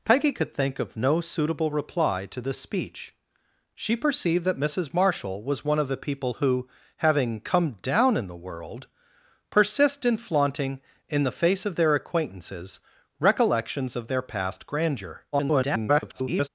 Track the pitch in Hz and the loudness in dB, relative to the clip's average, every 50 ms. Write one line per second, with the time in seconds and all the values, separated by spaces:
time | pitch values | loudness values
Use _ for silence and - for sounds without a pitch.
0 | _ - 233 285 302 294 - - 151 - _ - 135 139 135 - 120 101 - 107 | _ 4 4 4 4 0 0 0 -4 -4 _ -2 -2 -2 0 -4 -6 -6 -2 0
1 | 117 135 156 170 165 - - - 151 151 165 143 160 151 143 151 143 - - 175 | 2 2 2 2 -2 -4 -2 -2 0 -2 0 -2 -2 -2 -2 -4 -4 -4 -2 0
2 | 160 123 95 92 98 98 - 127 113 131 131 - - _ - 185 120 87 - - | 0 0 0 -2 -4 -6 -8 -6 -4 -4 -6 -6 -6 _ -4 -4 -4 -4 -10 -14
3 | - - _ _ _ _ _ _ _ _ _ _ _ _ _ - - - 233 233 | -16 -16 _ _ _ _ _ _ _ _ _ _ _ _ _ -8 -2 -2 -2 0
4 | - 302 - - - 175 160 175 165 185 - 135 139 151 - 190 170 139 - 175 | 0 0 0 2 0 0 0 2 0 0 -2 0 -2 -2 0 -2 -4 -2 0 2
5 | 190 190 165 - - 98 95 101 110 131 143 135 - 147 151 151 147 131 135 127 | 2 2 2 0 -6 -6 -6 -6 -2 -4 -4 -2 0 0 0 0 0 0 -2 -4
6 | - 147 139 139 - 127 123 - 147 135 127 127 123 _ _ - _ _ _ _ | -4 -6 -4 -2 -2 -4 -2 0 2 2 2 0 -2 _ _ -20 _ _ _ _
7 | - 156 147 147 127 117 113 107 _ - - 180 175 151 113 - - 127 143 196 | 2 2 2 2 0 0 -2 -6 _ 0 2 2 2 0 -2 -6 -4 0 2 2
8 | 254 269 226 139 104 87 87 85 87 92 85 82 82 80 98 131 127 _ _ _ | 2 2 2 0 -2 -4 -10 -10 -10 -10 -8 -8 -8 -8 -10 -12 -12 _ _ _
9 | _ _ _ _ _ _ _ _ _ _ - 208 202 - - - 285 269 - - | _ _ _ _ _ _ _ _ _ _ 2 2 4 4 4 4 2 2 2 0
10 | - 240 233 - - - 165 147 143 143 135 - 139 135 135 131 _ _ _ _ | 0 0 0 0 -2 0 2 2 2 2 0 -2 -2 -2 -4 -8 _ _ _ _
11 | _ _ 151 143 143 131 - - 175 170 196 185 - 208 165 175 165 156 151 139 | _ _ 0 2 2 2 2 2 2 2 2 2 -2 -4 0 2 4 4 4 2
12 | - - - 170 160 - 95 92 - - 98 87 90 95 - - _ _ _ _ | 0 -2 -2 -2 -2 -2 -8 -12 -10 -8 -8 -8 -8 -10 -10 -12 _ _ _ _
13 | _ _ _ _ 147 190 202 - 240 202 127 113 113 - - 147 131 127 - 127 | _ _ _ _ 4 4 6 6 4 4 4 2 0 -2 -4 -4 -4 -2 -4 -6
14 | 113 117 131 131 127 - - 101 95 95 - - - - 147 151 165 165 143 110 | -4 -2 -2 -2 -2 -2 -4 -2 -2 -2 -4 -6 -10 -6 -2 0 0 0 0 -2
15 | 98 85 - - _ _ - 143 139 139 151 135 127 135 131 113 110 107 143 147 | -6 -10 -12 -14 _ _ -2 0 2 4 2 2 2 2 0 -2 2 2 2 2
16 | - - - - 131 127 143 190 143 - | 2 -4 -6 -6 -4 -2 0 0 0 0